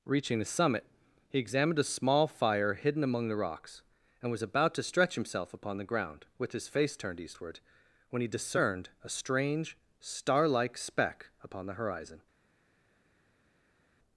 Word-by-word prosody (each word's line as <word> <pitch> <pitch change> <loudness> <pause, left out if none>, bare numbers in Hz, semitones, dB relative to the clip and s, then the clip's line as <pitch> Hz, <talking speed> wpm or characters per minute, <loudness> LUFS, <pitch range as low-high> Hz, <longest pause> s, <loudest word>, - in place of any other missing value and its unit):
Reaching 135 -4 +1
the 105 - -2
summit, - - +2 0.4
he - - -1
examined 135 +6 +2
a 145 - +6
small 140 +3 +4
fire 105 -8 +2
hidden 145 +8 +1
among 120 -3 +1
the 110 - -1
rocks, 105 -2 -5 0.4
and 120 - -3
was 115 -1 -4
about 115 - +3
to - - -2
stretch 180 0 +4
himself 115 - -4
upon 100 -1 -7
the 100 - -6
ground, 95 -9 -3
with - - -4
his - - -5
face 145 0 +1
turned 90 -4 -6
eastward, 85 -3 -11 0.5
when 120 -1 -1
he - - 0
discerned 90 -4 0
a - - -13
strange, 145 +4 -1 0.2
star 150 +4 +2
like 120 -4 +2
speck - - -1 0.2
upon 95 -1 -10
the 100 - -7
horizon. 100 -8 -6
120 Hz, 155 wpm, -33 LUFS, 105-145 Hz, 0.5 s, a